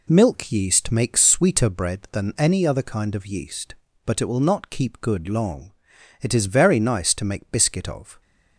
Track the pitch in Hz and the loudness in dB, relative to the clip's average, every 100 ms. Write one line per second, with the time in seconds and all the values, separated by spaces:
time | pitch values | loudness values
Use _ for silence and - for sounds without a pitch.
0 | - 170 233 - - 110 95 - - 113 | 4 6 6 4 -4 -2 0 0 0 0
1 | 123 - - - 185 - 117 90 90 95 | 0 2 2 4 2 4 0 0 -4 -6
2 | - 107 101 - 151 190 170 135 - 110 | -8 -6 -6 0 0 2 0 0 -4 -4
3 | 107 101 98 98 69 - - - _ _ | -4 -6 -6 -8 -8 -12 -14 -18 _ _
4 | - 110 98 123 147 196 - - 127 - | -6 -2 -2 0 2 0 -4 -6 -6 -4
5 | - 98 82 110 104 71 87 _ _ _ | -4 -4 -4 -4 -4 -8 -14 _ _ _
6 | - _ 110 117 98 120 185 131 113 110 | -20 _ -2 0 2 4 4 4 2 0
7 | - - 104 101 _ 113 - 92 85 - | -2 -2 -4 -6 _ 0 0 -2 -10 -12
8 | - - _ _ _ | -16 -20 _ _ _